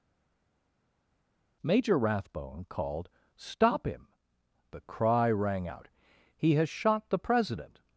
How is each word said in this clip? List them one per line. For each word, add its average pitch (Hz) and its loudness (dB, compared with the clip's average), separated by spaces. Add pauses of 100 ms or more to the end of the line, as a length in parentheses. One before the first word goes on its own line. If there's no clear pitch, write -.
(1600)
Major 190 2
Rathbone 92 -2
called, 73 -6 (260)
"Stop - 0
him!" - -8 (640)
The - -14
cry 117 2
rang 98 0
out, - -12 (480)
"He 156 2
has 151 2
shot 214 -2
the 190 2
President!" 190 -2 (160)